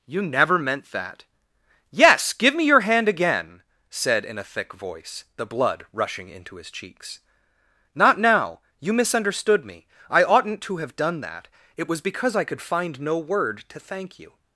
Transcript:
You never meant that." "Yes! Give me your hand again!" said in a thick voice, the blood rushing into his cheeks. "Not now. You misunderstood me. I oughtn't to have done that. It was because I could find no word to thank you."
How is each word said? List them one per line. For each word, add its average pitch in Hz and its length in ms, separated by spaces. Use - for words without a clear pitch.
You 160 160
never 156 360
meant 139 340
that." 92 340
"Yes! - 420
Give 262 220
me 330 100
your 285 160
hand 226 260
again!" 123 560
said 110 360
in 107 120
a 101 60
thick - 300
voice, 90 520
the 117 100
blood 113 480
rushing 98 360
into 92 260
his 85 160
cheeks. - 480
"Not 226 240
now. 190 440
You 180 140
misunderstood 214 720
me. 87 220
I 170 140
oughtn't 202 400
to 190 140
have 156 180
done 156 260
that. 85 260
It 160 100
was 160 140
because 208 340
I 196 80
could - 180
find 170 380
no 151 180
word 151 520
to 151 100
thank 190 380
you." 80 160